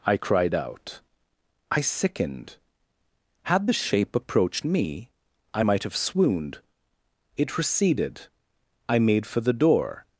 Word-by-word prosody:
I - - +3
cried 90 -1 +1
out; - - -6 0.7
I 150 - +2
sickened. 135 - -3 0.9
Had 190 +5 +1
the 245 - +3
shape 100 - 0
approached 120 -5 0
me 150 - -2 0.4
I 110 +1 +1
might 100 -2 +2
have - - -7
swooned. 90 - 0 0.8
It 145 +1 -2
receded: 165 +1 +1 0.7
I 115 - +3
made 110 -2 +3
for 120 - -2
the 125 +2 +2
door. 155 +7 +2
120 Hz, 125 wpm, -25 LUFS, 100-160 Hz, 0.9 s, I